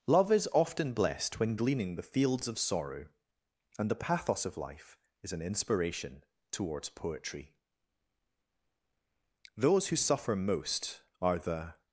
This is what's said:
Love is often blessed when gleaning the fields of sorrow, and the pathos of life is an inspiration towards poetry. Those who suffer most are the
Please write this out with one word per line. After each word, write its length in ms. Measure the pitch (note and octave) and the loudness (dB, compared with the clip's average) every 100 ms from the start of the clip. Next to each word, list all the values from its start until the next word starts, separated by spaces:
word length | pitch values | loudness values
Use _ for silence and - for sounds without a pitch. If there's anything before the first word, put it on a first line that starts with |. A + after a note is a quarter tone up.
| - | 6
Love 240 | E3 G3 | 6 6
is 180 | G#3+ - | 4 4
often 420 | D3 E3 - D3 | 2 2 0 -2
blessed 460 | A2 F2+ - - - | 2 2 2 -6 0
when 160 | A2+ | 0
gleaning 440 | A2 A#2+ C#3 F#2 E2+ | 2 2 2 -2 -4
the 120 | - | -2
fields 380 | C3 C3+ B2+ A#2+ | 2 2 2 -2
of 100 | A2 | -4
sorrow, 500 | - F2+ C#2+ C#2 D2+ _ _ _ _ _ _ - | -2 0 -2 -8 -12 _ _ _ _ _ _ -4
and 140 | G#2+ | -2
the 60 | A2+ | -2
pathos 480 | - E3+ - G2+ | 0 0 0 -2
of 120 | F#2 E2 | -4 -6
life 400 | C#2 D2 - - _ _ | -10 -12 -20 -20 _ _
is 100 | - | -10
an 80 | E2+ | -6
inspiration 800 | E2+ G#2 - G#2 E2+ - C#2 C2+ _ _ _ | -4 -4 0 0 0 -4 -10 -12 _ _ _
towards 360 | - F2+ D2 - | -6 -4 -4 -8
poetry. 680 | - E2+ D#2 - D2+ C#2+ _ _ _ _ _ _ _ _ _ _ _ _ _ _ _ _ _ _ _ - - | -8 -6 -6 -8 -10 -14 _ _ _ _ _ _ _ _ _ _ _ _ _ _ _ _ _ _ _ -18 2
Those 320 | C3 F#3+ - | 4 4 2
who 80 | D#3+ | 0
suffer 400 | - C#3+ - G2 | 2 0 0 0
most 640 | G2 E2+ - - - - _ _ | 2 0 -2 -6 -6 -12 _ _
are 160 | F2+ F2 | 0 0
the 420 | F2 D#2+ E2 - _ | -2 -4 -6 -14 _